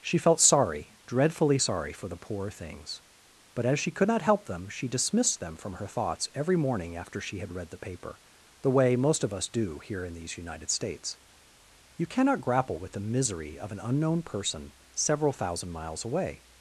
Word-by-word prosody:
She 175 - +2
felt 165 -1 +5
sorry, 130 - +7
dreadfully 150 +2 +3
sorry, 130 - +1
for - - -10
the - - -10
poor 100 -1 -7
things; 105 - -11 0.5
but 120 - -3
as 140 +3 +3
she 180 - -1
could 195 +1 +2
not 230 0 +2
help 210 -1 +3
them 95 -2 -9
she 130 +5 -6
dismissed 205 - +3
them 80 -2 -9
from - - -11
her - - -9
thoughts - - -2
every 150 +7 +2
morning 120 - -1
after 85 - -9
she - - -7
had - - -9
read 90 -2 -10
the 95 - -16
paper, 90 -1 -12 0.4
the 135 - +3
way 130 -2 +6
most 150 +5 +3
of 105 - -1
us 95 -1 -2
do 105 -11 -3
here 95 -5 -7
in 85 - -11
these 85 0 -10
United 80 -1 -11
States. - - -2 0.8
You 170 - -1
cannot 260 +7 +2
grapple 130 0 +1
with 95 - -13
the 100 - -7
misery 100 - -2
of 105 +3 -10
an 100 - -9
unknown 155 +10 0
person 80 - -5 0.2
several 150 - +2
thousand 90 -4 -5
miles 80 -1 -8
away. - - -4
120 Hz, 200 wpm, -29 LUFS, -, 0.8 s, sorry